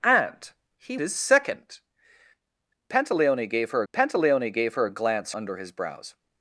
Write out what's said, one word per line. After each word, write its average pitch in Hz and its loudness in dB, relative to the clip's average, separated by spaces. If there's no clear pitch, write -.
"And 226 2
he 254 -10
his 165 -4
second!" - 0
Pantaleone 151 2
gave 113 -2
her 120 0
pantaleone 147 2
gave 113 0
her 123 2
a 98 -6
glance 110 -2
under 98 -8
his 92 -12
brows. - -10